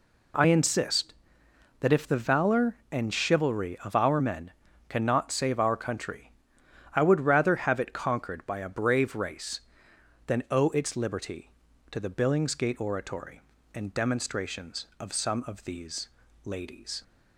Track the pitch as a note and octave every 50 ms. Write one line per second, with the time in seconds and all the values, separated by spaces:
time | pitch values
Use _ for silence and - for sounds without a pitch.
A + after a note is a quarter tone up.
0 | _ _ _ _ _ _ - C#3+ D3 D#3+ E3+ E3 D3+ - - - B2 - - -
1 | - - - _ _ _ _ _ _ _ _ _ - _ _ _ - C3 D3 C#3+
2 | - - D3 B2 A2+ - C3+ D3 E3+ G3+ A3 A#3 A#3+ A#3 - _ _ _ - B2+
3 | A#2 A2 - - - - E3 D#3 D#3 C#3 A2+ G#2+ F#2+ F2 F2 - - G#2 - A#2
4 | A2 C3+ D3+ D3+ C3+ A#2+ F2+ E2 E2+ F2 - _ _ _ _ - _ _ - A#2
5 | A2+ A#2 B2 C#3+ - - - - C#3 C3 B2+ A#2 A2+ A2+ A2+ A2 - - A#2+ A2
6 | - - - - - - _ _ _ _ _ _ _ _ - - - - - C#3
7 | D3+ F3 F#3+ D#3 C3 C#3+ C#3+ D3 D3+ F#3 F3 - - C3+ B2+ A#2+ B2 - - -
8 | - C3+ B2 A#2 - - F2+ D#2+ - - G2+ G2 F#2+ F#2 F#2 G#2 G#2+ A#2 B2+ C3
9 | C3+ - - A2 G2+ E2+ D2+ - - - - - _ _ _ _ _ - - _
10 | _ _ _ _ _ - A#2+ A#2 - _ C3+ C3 C#3 E3 - D3 C#3 - - A#2+
11 | A#2 G#2+ G2+ F#2 - - F2+ E2 - _ _ _ _ _ _ _ _ - - A2+
12 | G#2 G2 F#2 - B2 C3 C#3+ D3+ D#3 C#3+ - - B2+ A#2+ B2 - A2+ G#2 G2+ F#2+
13 | - - G2+ F2 - - - - _ _ _ _ _ _ - A#2 G#2 G2+ - A#2
14 | A2+ B2 B2 A#2+ - - - G#2 F#2+ - - - F2+ E2 - - - _ _ _
15 | - F#2+ - - - A#2 G#2+ A#2+ B2 - G#2 - - - F2+ F2 E2+ E2 - -
16 | - - _ _ - _ _ - _ G#2 G2 F#2 F2+ D#2+ - - - - - -
17 | - _ _ _ _ _ _